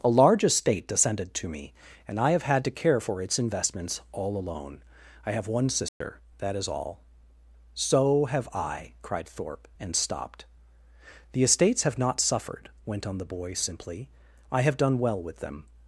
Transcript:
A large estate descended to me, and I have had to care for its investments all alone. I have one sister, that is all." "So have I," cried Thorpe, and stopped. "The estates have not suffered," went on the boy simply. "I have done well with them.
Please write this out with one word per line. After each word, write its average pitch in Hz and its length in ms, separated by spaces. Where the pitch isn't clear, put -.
A 127 60
large 139 340
estate 120 440
descended 101 480
to - 140
me, 73 240
and 104 120
I 131 120
have 170 120
had 135 220
to 135 60
care 151 280
for 95 220
its 92 160
investments 98 640
all 101 240
alone. 76 460
I 104 60
have 104 140
one 120 220
sister, - 520
that 98 160
is 95 120
all." 73 360
"So 143 500
have 127 260
I," 76 420
cried 85 260
Thorpe, 76 480
and 87 200
stopped. - 480
"The 127 100
estates 185 400
have 139 160
not 127 220
suffered," - 480
went 104 240
on 98 100
the 92 60
boy 90 300
simply. 90 540
"I 127 80
have 139 160
done 135 220
well 113 220
with 82 180
them. 71 260